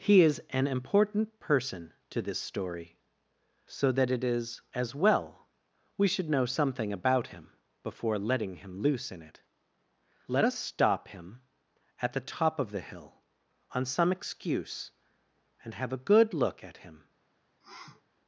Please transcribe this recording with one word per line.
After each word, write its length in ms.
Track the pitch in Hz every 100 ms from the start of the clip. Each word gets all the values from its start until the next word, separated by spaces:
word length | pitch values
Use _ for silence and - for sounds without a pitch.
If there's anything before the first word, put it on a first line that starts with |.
He 180 | - 202
is 200 | 160 143 -
an 160 | 131
important 720 | 139 127 123 202 208 208 220 _
person 540 | - 139 - 92 82 _ _
to 140 | 120
this 160 | 101 92
story, 580 | - 107 92 85 85 _ _ _ _ _ _ _ _
so 260 | - 135
that 180 | 127 127
it 140 | 123
is 380 | 123 120 117 - _
as 220 | 123 120 139
well 540 | 202 143 80 - _ _ _ _ _ -
we 100 | 196
should 220 | - 160
know 160 | 143 123
something 480 | - 139 127 104
about 340 | 98 127 131 110
him 220 | 92 78 _ _ _
before 340 | 113 - 113 107
letting 380 | 107 127 98 87
him 260 | 92 92
loose 300 | 127 131 -
in 100 | 90
it. 200 | 78 - _ _ _ _ _ _ _ _ -
Let 200 | 127
us 120 | 233
stop 540 | 247 - - 117 98 -
him 320 | 95 85 120 _ _ _ _ _ _
at 100 | 127
the 80 | 131
top 380 | - - 160 -
of 140 | 110
the 120 | 101
hill 380 | - 90 80 _ _ _ _ _ _
on 140 | 127 131
some 260 | - 170
excuse, 760 | 180 - - 180 120 82 - - _ _ _ _ _ _ _
and 80 | 120
have 220 | 104 123
a 100 | 127
good 300 | 131 214 214
look 280 | 160 110 -
at 220 | 92 -
him. 220 | 87 78 _ _ _ _ _ _ - - 151 - _ _